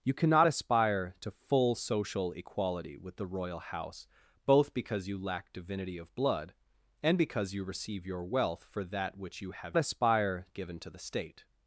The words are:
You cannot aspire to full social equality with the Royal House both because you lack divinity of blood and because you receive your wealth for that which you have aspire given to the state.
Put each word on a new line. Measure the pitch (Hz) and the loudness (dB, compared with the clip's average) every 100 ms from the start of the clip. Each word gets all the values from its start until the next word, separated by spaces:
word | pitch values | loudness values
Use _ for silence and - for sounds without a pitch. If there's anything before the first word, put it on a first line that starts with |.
You | - | -2
cannot | 131 160 156 | 2 6 8
aspire | 135 - - 113 113 101 90 - | 6 4 2 4 4 2 -2 -8
to | 107 | -12
full | - _ 135 123 | -12 _ 4 4
social | 117 - 107 101 101 90 | 2 0 -2 0 -2 -2
equality | 87 - - 95 87 76 | -4 -6 -2 0 -2 -8
with | 71 92 - | -10 -12 -8
the | 95 | -6
Royal | 92 90 82 | -4 -4 -6
House | - 87 82 - - _ _ _ | -8 -8 -8 -12 -20 _ _ _
both | - 139 143 | 6 6 6
because | 131 - 107 92 | -2 -2 -4 -4
you | 98 | -6
lack | 95 90 - | -4 -6 -8
divinity | 95 87 98 92 87 | -14 -8 -6 -6 -8
of | 85 | -10
blood | - 135 85 80 _ _ _ _ _ | -2 0 0 -6 _ _ _ _ _
and | 151 180 | 2 2
because | 165 120 98 | 2 0 -2
you | 98 | -4
receive | 95 90 - 101 | -6 -8 -6 -6
your | 90 90 | -4 -6
wealth | 90 127 101 - | -2 0 0 -2
for | - - | -6 -6
that | 92 98 92 | -4 -2 -4
which | 98 92 - | -6 -10 -8
you | 95 | -10
have | - - 170 | -10 -2 -2
aspire | 151 - 117 110 101 90 90 | -2 0 4 4 4 -2 -6
given | - 87 85 | -10 -8 -8
to | - | -12
the | 85 | -14
state. | - - 82 - _ _ | -6 -6 -6 -14 _ _